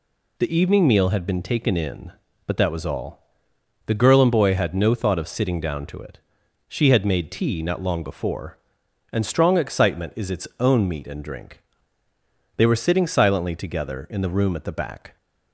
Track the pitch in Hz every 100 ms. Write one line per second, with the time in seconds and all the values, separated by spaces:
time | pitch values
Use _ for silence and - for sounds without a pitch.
0 | _ _ _ _ 113 165 180 202 160 104
1 | 92 98 87 90 - 117 - 87 76 52
2 | - - _ _ - 98 95 82 82 67
3 | 65 - _ _ _ _ _ _ - 107
4 | 127 135 127 113 98 95 85 92 107 120
5 | 110 87 78 - 92 87 78 71 71 -
6 | 55 - _ _ _ _ _ - 143 120
7 | 98 92 80 - 170 85 80 85 92 85
8 | 71 - 104 64 78 - _ _ _ _
9 | _ 113 107 - 170 185 131 - 107 80
10 | 82 - 92 90 - - 127 127 95 78
11 | 67 73 76 64 50 - _ _ _ _
12 | _ _ _ _ _ - 113 117 - 175
13 | 170 - 104 98 87 80 87 85 71 65
14 | 73 104 95 95 98 82 92 80 65 50
15 | - _ _ _ _